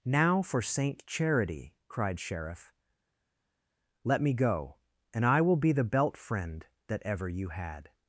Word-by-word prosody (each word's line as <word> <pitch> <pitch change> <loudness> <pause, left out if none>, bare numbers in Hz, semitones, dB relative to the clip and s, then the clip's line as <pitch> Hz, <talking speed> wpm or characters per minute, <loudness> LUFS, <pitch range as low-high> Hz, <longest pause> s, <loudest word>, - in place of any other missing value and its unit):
"Now 160 +8 +4
for 145 -10 -1
Saint 140 +8 -2
Charity," 105 - -1
cried 95 -4 -3
Sheriff, 80 +1 -8 1.3
"let 140 +3 +2
me 145 -1 +3
go, 115 - 0 0.4
and 115 +1 0
I 140 +5 +6
will 180 +2 +6
be 160 0 +4
the 140 -3 +2
belt 135 +6 +1
friend 85 -7 -6 0.2
that - - -4
ever 95 -2 -3
you 90 +2 -5
had." 85 -4 -10
115 Hz, 150 wpm, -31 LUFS, 85-145 Hz, 1.3 s, I